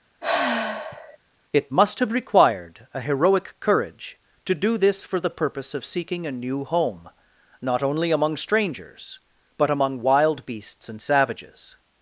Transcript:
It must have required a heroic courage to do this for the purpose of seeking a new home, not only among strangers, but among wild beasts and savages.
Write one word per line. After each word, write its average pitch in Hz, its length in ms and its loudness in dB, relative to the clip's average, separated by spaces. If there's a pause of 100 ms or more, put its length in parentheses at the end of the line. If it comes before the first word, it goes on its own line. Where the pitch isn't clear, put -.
(1500)
It 143 180 0
must 180 280 4
have 220 120 0
required 117 800 2
a 131 60 -6
heroic 151 640 0
courage 120 580 -2 (240)
to 185 100 -2
do 208 220 0
this 190 300 2
for 190 120 -4
the 170 120 -2
purpose 139 440 -4
of 131 120 -6
seeking 175 400 -4
a 143 60 -6
new 127 340 -4
home, 113 440 -2 (520)
not 127 200 0
only 156 300 0
among 151 240 2
strangers, 151 840 -4 (360)
but 147 140 4
among 135 320 0
wild 139 420 4
beasts - 460 -8
and 107 120 -10
savages. - 760 0 (240)